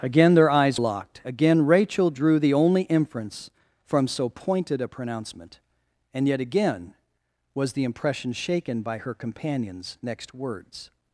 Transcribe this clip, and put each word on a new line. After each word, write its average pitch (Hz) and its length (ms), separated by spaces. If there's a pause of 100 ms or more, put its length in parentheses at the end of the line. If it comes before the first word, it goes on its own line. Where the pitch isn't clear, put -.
Again 156 320
their 160 160
eyes 139 320
locked; 101 440
again 156 400
Rachel 180 460
drew 151 300
the 147 120
only 175 300
inference 143 680 (340)
from 135 220
so 123 240
pointed 175 500
a 120 80
pronouncement, 110 720 (540)
and 135 120
yet 135 140
again 123 540 (600)
was 139 200
the 139 100
impression 127 480
shaken 139 480
by 113 160
her 120 160
companion's 113 880
next 117 320
words. 127 580 (220)